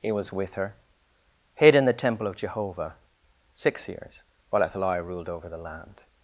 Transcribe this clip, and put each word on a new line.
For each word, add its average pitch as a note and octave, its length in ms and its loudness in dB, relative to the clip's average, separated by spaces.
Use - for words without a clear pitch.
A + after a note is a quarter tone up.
He A2 100 -2
was G2+ 220 -2
with F#2+ 220 -4
her, G2+ 200 -4
hid D3+ 220 8
in C3+ 100 6
the B2 80 4
temple A2+ 340 -2
of F#2+ 80 -4
Jehovah, F#2 600 -6
six - 340 -2
years, - 360 -14
while G2+ 140 4
Athaliah F2+ 400 -2
ruled F2 240 -8
over E2+ 220 -8
the E2 80 -10
land. E2 460 -14